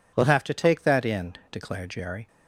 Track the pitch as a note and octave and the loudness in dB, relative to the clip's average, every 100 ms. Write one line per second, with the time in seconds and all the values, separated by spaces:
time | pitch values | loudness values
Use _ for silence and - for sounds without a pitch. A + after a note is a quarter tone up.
0 | _ - B2+ C#3+ - C#3+ E3+ D#3+ - C3+ | _ 0 4 4 2 0 2 2 2 2
1 | A#2+ G#2 F2 - _ - - F#2+ F#2 - | 0 -4 -6 -14 _ -14 -12 -12 -10 -10
2 | F2+ F#2+ A#2 _ | -8 -10 -12 _